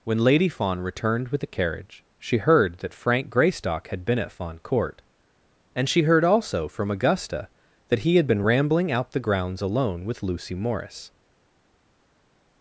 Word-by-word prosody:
When 115 0 0
Lady 150 +9 +5
Fawn 100 - -3
returned 110 +7 -3
with 145 +2 -3
the 145 - -6
carriage, 85 -4 -5
she 120 - -1
heard 105 - +4
that - - -8
Frank 120 +2 0
Greystock 125 - +1
had 90 -2 -8
been 120 +1 +1
at - - -5
Fawn 85 -2 -10
Court; - - -3 0.7
and 130 +2 -1
she 170 - +4
heard 160 +1 +5
also, 200 - +2
from 105 +6 -5
Augusta, 100 -1 -1 0.4
that 120 - +1
he 170 +6 +4
had 165 -5 +4
been 105 -4 +2
rambling 150 - +3
out 125 +2 -2
the 140 - -2
grounds 95 -4 -2
alone 100 -3 -2
with 120 +2 -6
Lucy 90 -2 -5
Morris. 105 +2 -6
115 Hz, 165 wpm, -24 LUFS, 95-140 Hz, 0.7 s, Lady